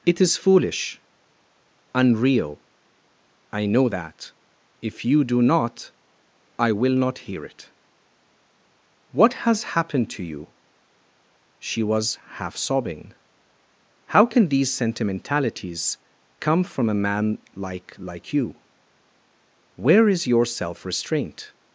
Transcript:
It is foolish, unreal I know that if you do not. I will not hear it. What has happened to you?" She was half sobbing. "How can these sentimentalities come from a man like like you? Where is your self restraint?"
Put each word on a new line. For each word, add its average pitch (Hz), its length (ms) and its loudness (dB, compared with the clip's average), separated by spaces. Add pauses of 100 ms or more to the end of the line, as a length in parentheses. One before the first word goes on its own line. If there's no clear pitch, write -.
It 175 160 2
is 180 160 4
foolish, - 680 2 (920)
unreal 120 680 2 (920)
I 104 140 -2
know 117 240 2
that 85 440 -8 (480)
if - 240 -8
you 143 200 4
do 123 180 2
not. 127 500 0 (680)
I 117 120 4
will 123 220 2
not 127 360 -2
hear 82 140 -8
it. - 260 -18 (1400)
What 175 340 2
has 220 320 0
happened 143 340 -2
to 95 120 -10
you?" 78 240 -10 (1120)
She - 240 -4
was 110 340 -2 (200)
half 87 200 -8
sobbing. 120 560 -4 (920)
"How 202 200 4
can 233 220 4
these 135 240 0
sentimentalities 110 1300 -4 (420)
come 170 240 0
from 123 260 -2
a 104 120 0
man 104 360 -2 (160)
like 92 440 -10
like 90 340 -12
you? 127 300 -4 (1120)
Where 180 320 4
is 185 180 0
your 120 200 4
self 87 400 -8
restraint?" - 640 -6 (220)